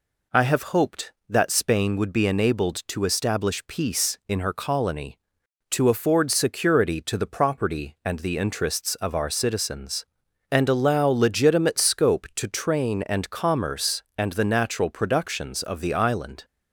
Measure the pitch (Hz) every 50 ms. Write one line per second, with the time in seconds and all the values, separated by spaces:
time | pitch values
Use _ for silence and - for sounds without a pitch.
0 | _ _ _ _ _ _ - 127 127 131 151 139 - - - 175 147 - - -
1 | - - _ _ _ _ 104 117 - - - - - - 117 101 101 101 101 98
2 | 107 101 87 117 104 98 98 98 107 120 120 98 98 90 85 - - - - 107
3 | 98 92 - - - 117 110 107 98 101 - - - - - - 160 117 82 -
4 | - - - _ _ - 101 92 92 98 90 - - - 143 143 120 92 78 73
5 | 71 71 - _ _ _ _ _ _ _ _ _ _ _ - - 131 123 113 -
6 | - 156 156 165 160 139 - - - 131 - - - 170 165 139 104 85 85 80
7 | - - - 95 90 - - - 143 139 135 - 110 90 80 76 71 69 _ _
8 | _ 92 90 78 87 92 87 78 98 104 - - 90 78 - - - - - -
9 | 95 90 80 80 76 73 - - - 120 110 104 - - - 71 - 98 - -
10 | - _ _ _ _ _ _ _ _ _ 139 135 135 123 131 127 127 143 147 147
11 | 147 139 131 120 117 117 98 101 131 151 156 170 165 160 - - - - - -
12 | 156 127 87 - - - _ - - 104 - - - 165 156 151 135 117 107 98
13 | 98 - 101 98 92 - - - - 170 160 135 92 73 69 - - - - -
14 | _ _ _ - 104 101 87 101 107 104 110 117 120 - - - 95 85 - -
15 | 117 92 123 151 175 - - - 76 - 80 - - - 95 78 82 87 71 87
16 | 110 120 120 92 67 65 67 - - _ _ _ _ _